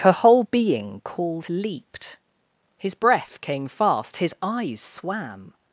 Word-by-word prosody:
Her 190 Hz, -, +8 dB
whole 235 Hz, +6 st, +7 dB
being 115 Hz, -, -1 dB
called 165 Hz, -2 st, -6 dB
leaped, 190 Hz, +5 st, -7 dB, 0.6 s
his 195 Hz, -2 st, -3 dB
breath 240 Hz, +2 st, +1 dB
came 140 Hz, -2 st, -5 dB
fast, 210 Hz, -, -1 dB
his 175 Hz, -3 st, 0 dB
eyes 215 Hz, -, -4 dB
swam. 95 Hz, -1 st, -1 dB
185 Hz, 125 wpm, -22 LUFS, 140-220 Hz, 0.6 s, Her